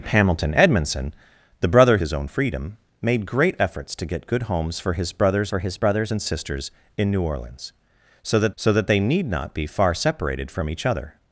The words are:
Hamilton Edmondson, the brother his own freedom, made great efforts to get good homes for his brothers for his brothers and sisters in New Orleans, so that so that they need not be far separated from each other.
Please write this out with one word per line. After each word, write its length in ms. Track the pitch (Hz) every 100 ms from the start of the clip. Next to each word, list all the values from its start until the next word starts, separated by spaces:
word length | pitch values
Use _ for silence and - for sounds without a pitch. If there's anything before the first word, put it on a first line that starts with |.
Hamilton 480 | - 107 98 85 76
Edmondson, 600 | 78 180 107 73 71 67 - _ _ _ _
the 80 | 90
brother 320 | 113 127 107
his 160 | 80
own 140 | 76 71
freedom, 500 | - 135 73 76 107 _ _
made 240 | 117 120 98
great 300 | 123 175 -
efforts 360 | 101 - - -
to 100 | 82
get 200 | 87 -
good 180 | 120
homes 360 | 110 87 80 -
for 140 | -
his 180 | 90 85
brothers 400 | - 101 101 104
for 140 | 98
his 160 | 95
brothers 380 | - 110 101 110
and 100 | 107
sisters 500 | - 78 - 69 - _ _ -
in 140 | 101
New 120 | 98
Orleans, 500 | 82 69 58 62 - _ _ _ _ _
so 160 | - 110
that 160 | 104 -
so 160 | 113
that 160 | 107 98
they 120 | 104
need 280 | 101 175 156
not 260 | 80 71
be 120 | - 76
far 280 | - 92
separated 560 | 82 151 156 76 67 67
from 180 | - 78
each 160 | 78 131
other. 280 | 87 71 _ _